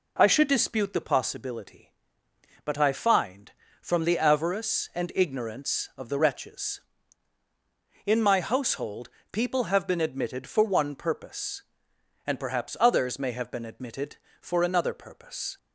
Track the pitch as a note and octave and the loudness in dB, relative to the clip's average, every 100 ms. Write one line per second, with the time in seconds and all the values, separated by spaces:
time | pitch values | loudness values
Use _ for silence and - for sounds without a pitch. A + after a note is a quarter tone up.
0 | _ - G3 - D4+ C#4 - A3 G3 E3 | _ 4 4 6 4 2 0 -2 0 -2
1 | - C#3 A#2+ B2+ B2+ A#2 G2 - - _ | 2 0 0 -6 -6 -8 -10 -18 -20 _
2 | _ _ _ _ _ - - C#3+ C#3+ C3+ | _ _ _ _ _ -10 -6 2 2 2
3 | A#3 G#3+ G#2 G2 G2+ _ _ _ - E3+ | 4 4 2 -12 -20 _ _ _ -2 0
4 | D#3+ E3 D#3 D3+ E3 G3 A3+ - - E3+ | 2 4 4 4 2 -4 -4 -4 -4 -4
5 | F3 - F3 C3+ A2+ A2+ C#3+ - - - | -2 0 0 0 -6 -6 -6 -6 -6 -10
6 | A#2 C#3 D3+ - G2 - - - _ _ | -4 2 2 0 -16 -10 -10 -10 _ _
7 | _ _ _ _ _ _ _ _ _ _ | _ _ _ _ _ _ _ _ _ _
8 | - A3+ G#3+ F#3+ D3 C4 C4 - A2+ G#2 | 0 2 4 2 2 0 0 -4 -6 -6
9 | B2 _ _ G#3 B3 C4 F3+ F#3+ D#3+ F3 | -12 _ _ -2 0 0 2 0 2 0
10 | D#3 C3 A#2+ B2+ B2+ - G#3+ F3+ D3 C#3 | 0 -2 -4 -4 -2 0 4 2 0 -2
11 | E3 D3+ F#2+ - - - _ _ _ _ | -2 -2 -6 -10 -10 -10 _ _ _ _
12 | _ _ - C3+ C3 B2 - - A#3+ F3+ | _ _ -6 -4 -2 -4 -6 2 4 4
13 | B2+ A#2+ C3 A#2 A#2+ A#2+ A#2 A2 B2 C3+ | 0 -2 -4 -4 -6 -6 -8 -10 -10 -6
14 | C#3 - _ _ - F3 F3 F3+ C3+ G#2 | -8 -8 _ _ -2 0 2 2 0 -6
15 | A2 - - - - - _ | -14 -18 -16 -10 -10 -12 _